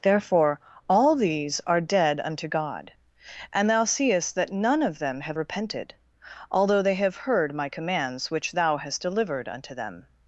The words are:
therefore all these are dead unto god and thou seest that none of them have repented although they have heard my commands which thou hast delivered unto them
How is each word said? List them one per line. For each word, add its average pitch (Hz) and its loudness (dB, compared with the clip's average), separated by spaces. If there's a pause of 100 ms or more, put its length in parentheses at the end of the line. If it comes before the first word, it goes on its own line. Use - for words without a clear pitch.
therefore 180 4 (300)
all 254 6
these 156 0
are 170 4
dead 160 2
unto 160 -6
god 151 -4 (600)
and 208 2
thou 226 4
seest 220 0
that - -2
none 226 2
of 185 0
them 139 -4
have 151 -6
repented 160 -6 (560)
although 202 4
they 190 2
have 190 -2
heard 170 2
my 147 -4
commands 147 -4
which 160 -4
thou 165 2
hast 143 -8
delivered 180 -4
unto 127 -12
them 104 -10 (200)